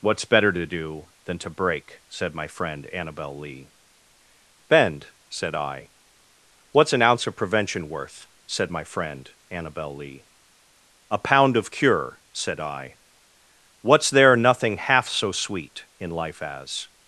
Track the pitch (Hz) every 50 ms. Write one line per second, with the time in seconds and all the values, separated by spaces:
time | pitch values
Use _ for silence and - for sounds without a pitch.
0 | - 104 107 - - _ 117 110 101 104 90 90 85 78 90 82 80 78 78 78
1 | 76 _ _ _ _ - 90 85 - 98 78 - 95 90 82 73 _ - - -
2 | _ _ - - 98 85 76 80 78 78 - - 90 80 76 71 71 - - 90
3 | 85 80 76 78 76 71 71 71 76 73 67 67 67 _ _ _ _ _ _ _
4 | _ _ _ _ _ _ _ _ _ _ _ _ _ _ 151 160 127 92 76 69
5 | - - _ _ _ _ - - - 82 76 78 73 69 69 65 - _ _ _
6 | _ _ _ _ _ _ _ _ _ _ _ _ _ _ - 143 156 - 147 123
7 | 117 120 123 113 - - 92 - 113 90 98 107 101 - - 98 80 76 80 73
8 | 69 - - - - _ _ _ _ - - - 98 80 87 80 78 - - 95
9 | 85 78 71 67 67 - _ _ _ _ 90 85 82 78 71 82 78 71 69 71
10 | 73 69 67 67 _ _ _ _ _ _ _ _ _ _ _ _ _ _ _ _
11 | _ _ 107 104 - - 135 139 139 135 120 113 - - - - 147 135 104 80
12 | 65 62 - _ _ _ _ - - 98 82 76 78 73 71 67 67 65 - _
13 | _ _ _ _ _ _ _ _ _ _ _ _ _ _ _ _ - 110 147 151
14 | - - 139 139 135 135 127 117 117 123 123 - - 113 101 90 - - 135 127
15 | 120 - - - - 101 92 - - - 104 90 73 - _ - - _ _ _
16 | 95 85 82 82 82 80 76 - - 73 69 67 69 - - - - - _ _
17 | _